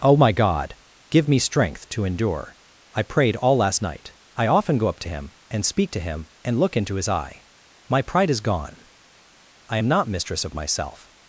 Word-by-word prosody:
Oh, 140 +1 +8
my 140 -6 +7
God! 95 - 0 0.4
Give 160 -1 +5
me 140 -2 +5
strength 125 - 0
to 105 - -3
endure. 95 +4 -3 0.4
I - - 0
prayed - - +2
all 130 +2 +4
last 95 -5 +2
night. - - -8 0.2
I 115 - +1
often 185 - +3
go 110 -2 +1
up - - -4
to - - -7
him 70 -1 -9 0.2
and 105 -2 -2
speak 195 -1 +1
to - - -4
him 80 -2 -7 0.2
and 120 0 0
look 190 -9 +1
into 100 -3 -1
his 95 - -2
eye. - - -4 0.4
My 130 +1 +3
pride 180 +4 +2
is 125 -6 +1
gone. 90 -9 -4 0.9
I 110 - -1
am 110 +2 +1
not 125 - +3
mistress 90 -5 -2
of - - -9
myself. - - -4
115 Hz, 200 wpm, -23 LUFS, 95-140 Hz, 0.9 s, Oh